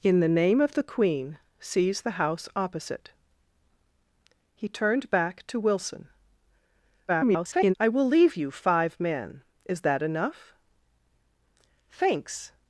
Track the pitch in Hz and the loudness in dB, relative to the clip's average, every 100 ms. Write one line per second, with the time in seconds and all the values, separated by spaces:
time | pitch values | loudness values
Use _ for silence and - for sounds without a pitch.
0 | 202 180 165 165 175 240 294 294 - - | 4 4 4 2 4 2 2 -2 -6 0
1 | 196 147 131 151 _ _ - 196 185 196 | 0 0 -6 -14 _ _ -4 0 0 -2
2 | 240 180 156 165 - - 185 160 - - | -6 -2 -4 -4 -8 -6 -6 -8 -10 -12
3 | - _ _ _ _ _ _ _ _ _ | -12 _ _ _ _ _ _ _ _ _
4 | _ _ _ _ _ _ 208 - 214 247 | _ _ _ _ _ _ -10 -4 -2 -2
5 | - 185 170 - - 240 214 196 - - | 0 0 0 -8 -10 -2 0 -2 -4 -14
6 | - _ _ _ _ _ _ _ _ _ | -20 _ _ _ _ _ _ _ _ _
7 | - 165 247 170 175 359 202 190 226 247 | -2 0 2 2 0 2 2 2 2 2
8 | 262 311 339 180 143 - 190 170 165 - | 2 6 4 4 -8 -2 2 2 0 -2
9 | 175 147 95 139 _ _ - 175 151 139 | -4 -2 -6 -14 _ _ -8 -2 0 0
10 | 156 160 226 - - _ _ _ _ _ | -2 -2 -4 -6 -20 _ _ _ _ _
11 | _ _ _ _ _ _ _ _ _ - | _ _ _ _ _ _ _ _ _ -2
12 | 370 160 - - - _ | 0 0 -4 -14 -16 _